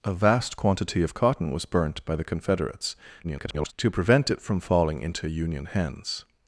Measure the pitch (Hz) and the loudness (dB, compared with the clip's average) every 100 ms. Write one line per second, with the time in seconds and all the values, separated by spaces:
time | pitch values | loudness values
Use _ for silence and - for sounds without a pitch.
0 | 104 92 107 120 - - 104 95 90 95 | -4 2 4 4 0 -2 0 2 0 0
1 | 80 - 120 135 80 71 - 90 78 - | 0 2 0 2 -2 -4 0 0 0 -4
2 | - 80 80 82 - 92 80 - - - | -6 -4 -4 -4 0 0 -2 -6 -10 -10
3 | - - 85 69 - 73 76 - 113 - | -20 -10 -8 -6 -6 -6 -6 -2 0 2
4 | 90 135 139 - - 95 - 87 80 78 | 4 4 4 -4 -2 -4 2 4 4 0
5 | 80 85 80 80 82 73 71 101 85 - | -6 -6 -6 -2 -2 -4 -4 -2 -2 -6
6 | - - - _ | -10 -12 -14 _